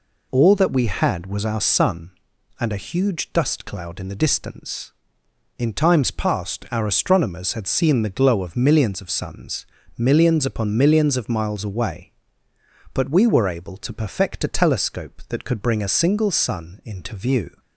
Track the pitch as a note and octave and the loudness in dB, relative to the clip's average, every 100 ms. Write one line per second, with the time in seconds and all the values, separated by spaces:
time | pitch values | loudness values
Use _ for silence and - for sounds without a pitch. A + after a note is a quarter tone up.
0 | _ _ _ B2+ E3+ G3+ F#3+ C3 B2 - | _ _ _ 4 6 6 4 2 0 2
1 | D3+ F2 F#2 G2+ G#2+ G#2+ - - D3 E2+ | 0 0 -4 -4 -2 -2 -2 2 0 0
2 | E2 _ _ _ _ _ A#2 - - F3 | -12 _ _ _ _ _ -4 -4 -4 -2
3 | G3+ E3+ - - C#3+ - - G2 E2+ F2 | -2 -4 -2 -2 -2 -6 -8 -8 -8 -8
4 | F#2+ G2+ D3+ - G2+ - - - - _ | -8 0 0 0 -6 -12 -12 -12 -12 _
5 | _ _ _ _ _ - A#2 G#2 D#3+ E3+ | _ _ _ _ _ -4 -4 2 4 4
6 | B2+ - F#3+ A#2+ - - - A#2 G#2+ - | 2 -2 -2 -2 -4 -10 -6 -4 -2 -2
7 | - F#3+ A#2+ E2+ F#2 A#2 G2+ - D#3+ C3 | 2 2 2 -4 -6 -6 -4 0 2 2
8 | G#2+ F#2+ C3+ G#2+ F2+ B2 C3 D#3 A2+ F#2+ | 0 2 2 2 -2 0 4 4 2 -2
9 | - - E2 D#2+ - - - _ - - | -8 -8 -8 -12 -12 -12 -12 _ -18 -2
10 | A#2 D3+ E3+ D#3+ C3 - G#2+ G#2+ C#3+ D#3 | 4 6 6 4 0 -2 0 4 4 4
11 | D3+ B2+ A2+ A2+ G#2+ G#2 G2+ G2+ G#2+ D#2 | 2 0 -2 -2 -2 -4 -4 -2 -2 -4
12 | - _ _ _ _ _ _ _ - - | -16 _ _ _ _ _ _ _ -6 -2
13 | C3+ E3 A#3 D3 G2 E2+ F2 F#2+ - G#2 | 2 4 4 4 2 -4 -10 -10 -10 -6
14 | G#2 - F#3+ - D3 - E3+ A#2+ - - | -6 -2 -2 0 -2 2 4 2 -2 -6
15 | E2 - - - - G2+ A#2+ A2 G2+ - | -10 -12 -8 -8 -4 -2 0 0 -2 0
16 | E3+ G#3 G#3+ - - F#2 E2 F#2 - F#2+ | 0 0 0 0 -2 -4 -8 -14 -12 -10
17 | - G2 A#2 C3 E2 _ _ | -10 -6 0 0 -2 _ _